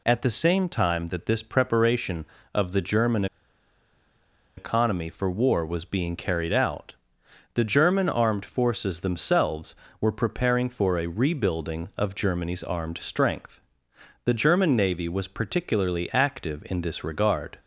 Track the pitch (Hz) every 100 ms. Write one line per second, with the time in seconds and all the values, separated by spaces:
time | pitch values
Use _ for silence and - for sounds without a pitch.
0 | - 120 123 - 170 190 180 - 90 85
1 | 85 90 - 113 - - 127 113 117 120
2 | - 85 - - _ - 92 95 87 107
3 | 120 113 95 _ _ _ _ _ _ _
4 | _ _ _ _ _ - - 117 117 90
5 | 82 - 95 92 131 92 80 85 85 98
6 | 87 87 - 87 82 113 110 76 - -
7 | _ _ _ - _ - 113 135 165 196
8 | 185 - 113 104 - - 123 113 98 85
9 | 95 87 - 175 95 78 - - - _
10 | 110 104 113 - 127 123 123 - 95 87
11 | 85 90 139 160 101 82 78 80 85 -
12 | 104 98 98 87 85 87 - 87 80 82
13 | - - 131 80 - - _ _ _ _
14 | - _ - 113 151 180 185 120 98 87
15 | 85 95 - - 110 175 - 107 92 87
16 | 87 123 139 - 82 76 - 90 82 -
17 | 80 80 107 80 73 -